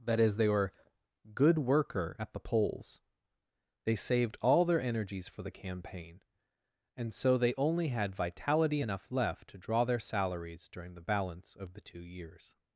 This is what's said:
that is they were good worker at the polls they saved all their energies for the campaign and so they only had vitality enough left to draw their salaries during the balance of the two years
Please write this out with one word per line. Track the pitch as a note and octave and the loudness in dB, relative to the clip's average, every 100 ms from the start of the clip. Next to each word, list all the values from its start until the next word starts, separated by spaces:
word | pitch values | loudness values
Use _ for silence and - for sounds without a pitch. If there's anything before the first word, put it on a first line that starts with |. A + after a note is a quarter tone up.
that | A2+ A2+ | 2 4
is | A2 G2+ | 4 4
they | G#2+ | 4
were | G#2 G2 _ _ _ _ _ G#2+ | 4 2 _ _ _ _ _ -16
good | G#2+ D3 D#3+ | 4 4 4
worker | B2 C#3+ C#3+ G2+ E2 - | 2 2 2 -2 -4 -6
at | A2 | -8
the | - | -8
polls | - A2+ G#2 - - - _ _ _ _ _ _ _ _ | -2 2 2 -2 -12 -20 _ _ _ _ _ _ _ _
they | - A2+ | -2 -2
saved | - B2 A#2 - | 2 2 2 0
all | B2 D3+ | 2 4
their | E3+ E3+ | 4 2
energies | B2 A2+ G2+ F#2+ - | 0 -2 -2 -6 -8
for | - | -10
the | F#2 | -10
campaign | - F#2+ F#2 - F#2 E2 E2+ _ _ _ _ _ _ _ | -8 -8 -8 -8 -12 -14 -18 _ _ _ _ _ _ _
and | - A#2+ | -8 -8
so | - C3 B2+ | 0 2 4
they | B2 | 2
only | B2+ D3 E3+ D#3+ | 2 0 2 0
had | A#2+ G2+ | 0 -2
vitality | F#2+ F2 - - D#3 D#3 D3 | -2 -4 -4 0 2 2 0
enough | A#2 G2 - | -2 -4 -4
left | B2+ A#2 - - | -2 -2 -4 -14
to | F#2+ | -14
draw | - A2+ | -2 0
their | A#2+ A#2+ | 2 0
salaries | - G#2+ F#2+ F2 E2+ E2+ - | -2 -2 0 -2 -8 -12 -14
during | F2+ F2 | -12 -12
the | F2 | -10
balance | E2+ G#2 F#2 E2+ - | -2 0 0 -6 -16
of | - F#2 | -14 -12
the | F2+ | -12
two | - F2 | -16 -16
years | F2 F2+ E2 - - _ _ | -14 -12 -12 -16 -20 _ _